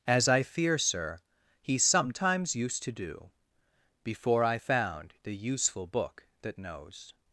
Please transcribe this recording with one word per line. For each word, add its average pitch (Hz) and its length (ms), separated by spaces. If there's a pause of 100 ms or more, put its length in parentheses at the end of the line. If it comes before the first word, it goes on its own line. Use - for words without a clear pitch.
"As 123 200
I 131 140
fear, 165 380
sir, 87 400 (420)
he 131 160
sometimes 185 760
used 120 280
to 127 80
do 92 400 (720)
Before 117 400
I 117 140
found 107 600 (100)
the 104 100
useful 104 540
book - 400 (140)
that 107 140
knows." 82 580 (180)